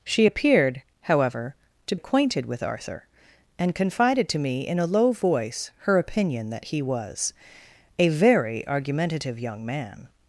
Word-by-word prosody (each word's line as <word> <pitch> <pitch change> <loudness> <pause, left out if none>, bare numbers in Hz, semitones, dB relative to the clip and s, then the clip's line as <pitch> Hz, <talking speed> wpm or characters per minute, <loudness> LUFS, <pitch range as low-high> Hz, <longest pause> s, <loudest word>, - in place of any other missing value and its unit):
She 225 - +4
appeared, 200 - +4 0.2
however, 130 -4 0 0.3
to 205 - -1
acquainted 250 - 0
with 120 0 -7
Arthur, - - -7 0.5
and 175 0 0
confided 240 +7 +2
to 155 - 0
me 135 -1 -3
in 175 - -2
a 170 - +1
low 220 +7 +4
voice 125 - -2
her 195 -2 +3
opinion 165 - -2
that 115 -1 -9
he 155 -2 -3
was" 125 -6 -3 0.6
a 175 -1 +6
very 155 - +3
argumentative 140 -2 -3
young 115 -3 -8
man." 140 +4 -8
155 Hz, 145 wpm, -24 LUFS, 125-195 Hz, 0.6 s, a